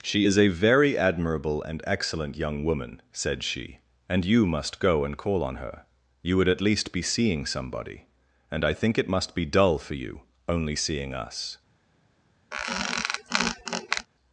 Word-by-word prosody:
"She 105 0 +2
is 100 0 +5
a 105 - +9
very 115 - +5
admirable 80 -5 0
and 80 0 -8
excellent 75 -3 -2
young 75 -2 -4
woman," 70 -7 -3
said - - -3
she, - - -5 0.3
"and 90 0 +1
you 110 +2 +5
must 75 -5 -3
go 70 - +3
and 70 +1 -5
call 100 -5 -1
on 65 0 -5
her. - - -12 0.3
You 90 +5 0
would 95 -1 +5
at 90 - +2
least 105 +1 +2
be 90 - -2
seeing 85 - +1
somebody, 65 -2 -6 0.5
and 80 +2 -4
I 75 0 +3
think 110 +1 +1
it - - +1
must 95 0 -1
be 85 -3 -2
dull 70 - +5
for 75 - -9
you 65 -2 -10 0.3
only 80 -3 -1
seeing 70 -3 -2
us." 65 - -6
80 Hz, 160 wpm, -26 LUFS, 75-95 Hz, 0.5 s, a